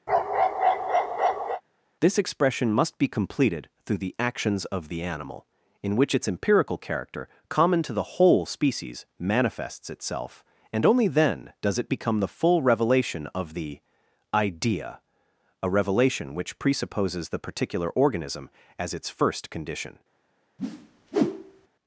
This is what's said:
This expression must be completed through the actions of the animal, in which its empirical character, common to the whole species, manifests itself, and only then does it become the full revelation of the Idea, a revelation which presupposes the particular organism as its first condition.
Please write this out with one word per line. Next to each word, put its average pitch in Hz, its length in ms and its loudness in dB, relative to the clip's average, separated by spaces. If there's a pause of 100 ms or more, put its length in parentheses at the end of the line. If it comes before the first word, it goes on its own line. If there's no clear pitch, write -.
(2000)
This - 180 4
expression 131 540 0
must 127 240 0
be 139 120 2
completed 92 600 0 (160)
through 104 120 0
the 90 240 -6
actions 107 460 -2
of 87 200 -6
the 85 160 -6
animal, 73 440 -8 (360)
in 101 140 0
which 139 180 4
its 131 140 0
empirical 147 500 2
character, 67 500 -8 (220)
common 170 340 4
to 127 100 -6
the 101 240 -4
whole 143 280 6
species, - 640 -4 (100)
manifests 101 720 -2
itself, - 560 -8 (260)
and 113 140 0
only 233 220 6
then 131 460 0 (100)
does 104 160 2
it 120 100 -4
become 117 300 0
the 98 80 2
full 170 340 2
revelation 117 720 2
of 85 200 -6
the 78 260 -6 (540)
Idea, 92 680 -2 (640)
a 95 60 0
revelation 98 680 2
which - 240 -6
presupposes 92 680 -2
the 90 100 -4
particular 90 520 -4
organism 78 600 0 (260)
as 90 160 -6
its - 160 -8
first - 400 -2
condition. 76 500 -8 (1900)